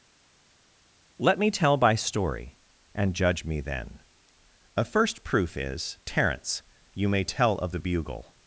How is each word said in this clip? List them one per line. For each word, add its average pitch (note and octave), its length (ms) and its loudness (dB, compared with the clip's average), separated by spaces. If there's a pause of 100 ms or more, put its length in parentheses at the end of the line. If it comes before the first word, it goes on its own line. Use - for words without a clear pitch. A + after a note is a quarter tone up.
(1160)
Let E3 200 2
me G#3 120 4
tell C#3+ 280 2
by A#2 160 6
story D2 640 -2 (380)
and G2 200 0
judge F2+ 320 2
me D#2 160 -4
then. C2+ 380 -8 (760)
A A2 80 2
first - 400 0
proof F#2+ 320 0
is, C2+ 480 -6
Terence, - 580 -2 (300)
you G2+ 160 0
may G2 160 2
tell A2+ 360 0
of F2 120 -4
the E2+ 80 -4
bugle." D#2+ 560 -4 (140)